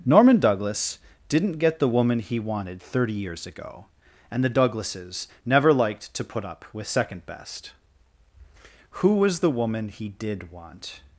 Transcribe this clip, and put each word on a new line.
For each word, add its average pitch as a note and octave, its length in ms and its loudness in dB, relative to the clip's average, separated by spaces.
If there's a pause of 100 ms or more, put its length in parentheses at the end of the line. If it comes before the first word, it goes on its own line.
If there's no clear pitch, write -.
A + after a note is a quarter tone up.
Norman G#3+ 340 8
Douglas G#2 580 0 (320)
didn't D#3+ 300 0
get D#3+ 200 0
the C#3 80 2
woman A#2+ 320 2
he A#2 200 -4
wanted G2+ 420 -6
thirty B2 320 -2
years F#2+ 320 -8
ago - 400 -16 (460)
and A#2+ 120 0
the C3 60 2
Douglases A2 760 -2 (180)
never C#3 280 6
liked A2 400 -2
to - 100 -6
put G#2 220 -6
up F2 280 -14
with G#2+ 140 -10
second G#2+ 380 -4
best." - 460 -16 (1300)
"Who G3+ 140 4
was G3 260 0
the F3 100 2
woman A2+ 400 -2
he G#2 200 -10
did G2+ 420 -8
want." E2+ 500 -18 (160)